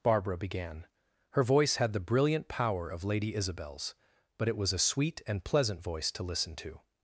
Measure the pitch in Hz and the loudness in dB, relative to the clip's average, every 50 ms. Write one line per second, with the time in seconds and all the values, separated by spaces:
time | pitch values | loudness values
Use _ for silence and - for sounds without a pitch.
0 | _ 120 110 107 92 101 92 87 92 92 - 92 87 82 78 80 82 _ _ _ | _ 4 4 4 2 0 -4 -2 -4 -4 -4 -4 -6 -6 -8 -12 -14 _ _ _
1 | _ _ _ _ _ _ - 139 131 110 135 147 151 135 - - 123 110 104 104 | _ _ _ _ _ _ 0 2 4 6 6 4 6 4 2 2 0 0 0 -2
2 | 90 - 117 131 139 151 156 156 - _ - - 123 113 101 90 85 73 - 87 | 0 2 2 4 4 4 2 0 -2 _ -4 -2 0 0 0 -2 -4 -6 -6 -4
3 | 95 101 104 107 101 110 101 107 95 92 85 82 80 73 71 - - - - _ | -2 0 0 0 0 -2 -2 -2 -2 -2 -4 -6 -8 -10 -10 -10 -10 -12 -12 _
4 | _ _ _ _ _ _ _ - 117 113 107 107 101 95 95 90 - - - 135 | _ _ _ _ _ _ _ -2 0 0 0 0 0 0 2 2 0 0 2 2
5 | 143 165 - - - - 104 95 - - - 147 131 107 98 80 - 87 82 80 | 0 0 -2 -6 -6 -4 -4 -4 -2 2 2 2 2 2 -2 -4 -4 -6 -4 -2
6 | - - - - 95 87 87 - - 85 78 - - 78 71 - _ _ _ _ | -4 -4 -4 -4 -4 -4 -2 -4 -4 -6 -8 -10 -10 -12 -12 -12 _ _ _ _